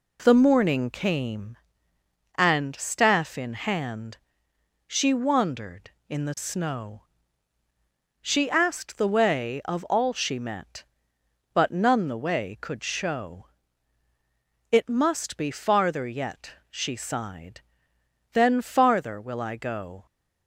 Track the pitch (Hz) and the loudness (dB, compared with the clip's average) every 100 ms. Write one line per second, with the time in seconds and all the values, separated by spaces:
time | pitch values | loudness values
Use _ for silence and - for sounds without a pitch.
0 | _ _ 240 247 277 262 196 131 123 - | _ _ 6 8 8 6 4 2 -2 -2
1 | 196 156 123 107 104 120 _ _ _ _ | -2 0 -2 -6 -10 -16 _ _ _ _
2 | _ _ _ - 180 151 143 139 - - | _ _ _ 2 4 4 0 -6 -8 4
3 | 220 190 156 - 123 113 - 185 131 110 | 4 4 0 -6 -8 -6 -4 -2 -4 -6
4 | 113 - _ _ _ _ _ _ _ - | -10 -16 _ _ _ _ _ _ _ 0
5 | 269 262 262 277 190 120 101 87 - _ | 2 2 2 2 2 -4 -10 -14 -20 _
6 | _ 147 147 147 - 190 160 131 107 113 | _ -4 -4 -6 -6 -4 -4 -6 -10 -16
7 | _ _ _ _ _ _ _ _ _ _ | _ _ _ _ _ _ _ _ _ _
8 | _ _ - 285 277 302 349 - - - | _ _ -4 -2 2 2 0 -2 -14 -2
9 | 202 214 220 143 117 135 - 175 180 214 | 0 4 2 2 -2 -6 -6 -6 0 0
10 | 254 240 - 127 120 101 - - _ _ | 0 -2 -4 -4 -6 -8 -12 -20 _ _
11 | _ _ _ _ _ - 156 175 220 247 | _ _ _ _ _ 2 2 2 2 2
12 | 160 117 151 160 95 104 - 131 - - | 0 -4 -2 -2 -4 -10 -10 -8 -6 -4
13 | 180 143 90 90 - _ _ _ _ _ | -4 -6 -8 -14 -20 _ _ _ _ _
14 | _ _ _ _ _ _ _ 226 - 240 | _ _ _ _ _ _ _ 2 2 0
15 | 311 320 - - 147 - - 208 185 151 | 0 0 -8 -6 -8 -4 2 2 2 -2
16 | 123 120 127 - - - _ - - 120 | -6 -6 -8 -10 -20 -20 _ -8 -6 -6
17 | - 127 110 90 85 - _ _ _ _ | -6 -6 -6 -10 -16 -20 _ _ _ _
18 | _ _ _ 233 240 247 - - 254 214 | _ _ _ 2 2 2 0 4 4 4
19 | 120 104 117 120 113 113 127 113 90 92 | -2 -10 -8 -6 -6 -6 -6 -6 -8 -14
20 | _ _ _ _ | _ _ _ _